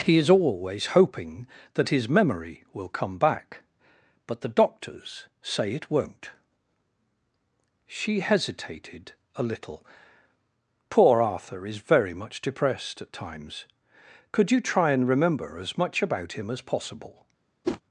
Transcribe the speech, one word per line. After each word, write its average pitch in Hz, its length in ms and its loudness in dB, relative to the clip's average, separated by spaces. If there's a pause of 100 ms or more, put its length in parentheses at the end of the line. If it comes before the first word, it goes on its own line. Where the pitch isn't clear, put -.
He 165 120 6
is 156 140 4
always 104 640 2
hoping 101 480 2 (300)
that 151 140 0
his 123 200 0
memory 104 540 0 (100)
will 95 160 -10
come 95 280 -6
back - 440 -2 (640)
but - 160 -8
the - 60 -6
doctors - 800 0 (140)
say 104 320 -4
it - 180 -8
won't." - 380 -2 (1600)
She - 360 -4
hesitated - 880 -4 (240)
a 131 80 -2
little. 110 420 -6 (1040)
"Poor 135 320 8
Arthur 98 460 -4
is 107 220 -10
very 110 240 4
much 95 260 -10
depressed - 600 -4
at - 120 -16
times. 78 540 -12 (640)
Could 196 200 2
you 254 100 4
try 170 300 2
and 127 180 2
remember 131 480 0
as 92 220 -8
much 175 220 -2
about 104 320 -4
him 104 160 -8
as 123 120 -6
possible?" - 680 -10 (640)